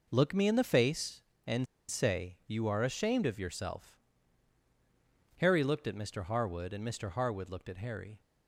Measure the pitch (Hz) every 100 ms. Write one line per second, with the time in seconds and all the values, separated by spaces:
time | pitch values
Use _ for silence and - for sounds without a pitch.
0 | _ 117 151 190 202 226 247 143 123 165
1 | - - _ _ - 120 131 _ - -
2 | 120 90 90 87 - 110 110 104 127 -
3 | 214 247 151 101 90 - 92 82 - _
4 | _ _ _ _ _ _ _ _ _ _
5 | _ _ _ _ 175 175 135 147 117 98
6 | 104 107 87 117 110 85 87 101 113 -
7 | 104 123 127 98 92 92 - 92 120 104
8 | 95 107 _ _